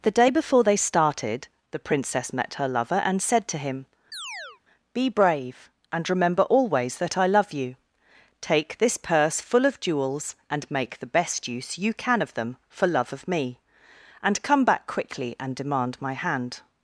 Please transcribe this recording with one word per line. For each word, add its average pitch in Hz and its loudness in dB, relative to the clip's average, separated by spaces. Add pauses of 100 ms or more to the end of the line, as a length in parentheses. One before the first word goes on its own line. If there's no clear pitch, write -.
The 233 6
day 254 8
before 262 4
they 208 4
started 143 0 (220)
the - -10
Princess 135 -2
met 127 -6
her 139 -2
lover 123 0
and 190 0
said - 0
to - -6
him: 135 -6 (1080)
"Be 254 0
brave, 156 0 (220)
and 165 -2
remember 180 4
always 151 2
that 175 -4
I 190 2
love 196 2
you. 127 -4 (640)
Take - 0
this 233 2
purse 160 2
full 247 2
of 277 0
jewels 143 -4 (120)
and 147 -4
make 135 -4
the 127 -12
best - 0
use 123 -8
you 208 -2
can 233 0
of - -6
them 117 -4 (120)
for - 0
love 147 0
of - -12
me, 135 -2 (640)
and 202 0
come 277 2
back 202 2
quickly - -6
and 131 -6
demand 135 -2
my 135 -6
hand." 127 -4 (220)